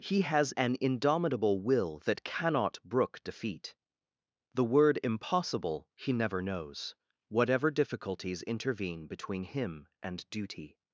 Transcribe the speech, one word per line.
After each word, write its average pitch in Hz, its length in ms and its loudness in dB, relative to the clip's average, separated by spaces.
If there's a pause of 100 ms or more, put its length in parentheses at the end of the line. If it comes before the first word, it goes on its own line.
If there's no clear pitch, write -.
He 196 200 2
has 147 340 2
an 123 240 2
indomitable 131 800 2
will 95 400 2
that - 240 -2
cannot 143 600 0
brook 104 380 0
defeat. - 540 -8 (760)
The 127 100 2
word 139 400 6
impossible 110 920 -2
he - 200 -2
never 104 280 0
knows, 87 540 -6 (320)
whatever 120 420 2
difficulties 98 720 -2
intervene 98 640 -4
between 95 360 -6
him 92 440 -6 (140)
and 90 280 -8
duty. 98 500 -10 (140)